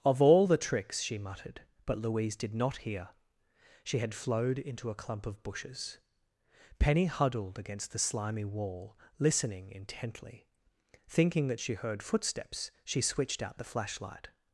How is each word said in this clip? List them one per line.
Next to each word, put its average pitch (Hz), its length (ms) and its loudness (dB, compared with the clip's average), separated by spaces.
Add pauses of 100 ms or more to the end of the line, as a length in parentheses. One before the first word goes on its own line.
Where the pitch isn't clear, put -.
"Of 135 180 4
all 170 260 12
the 175 100 6
tricks" - 460 -2
she 110 160 -6
muttered, 98 440 -10 (220)
but 107 140 -2
Louise 110 380 0
did 110 180 -4
not 123 240 0
hear. 98 320 -8 (760)
She - 140 -2
had 110 160 -2
flowed 123 440 0
into 123 320 -6
a 107 40 -6
clump 107 320 -8
of 104 180 -8
bushes. - 540 -10 (800)
Penny 156 280 6
huddled 120 540 0
against 101 320 -8
the 117 60 -6
slimy 107 480 -2
wall, 101 500 -6 (220)
listening 107 540 0
intently. 113 760 -12 (600)
Thinking 165 400 4
that 117 120 -2
she - 140 -4
heard 104 280 -4
footsteps, - 720 -4 (120)
she - 180 -2
switched - 400 -2
out 104 160 -8
the 120 60 -8
flashlight. - 680 -8 (240)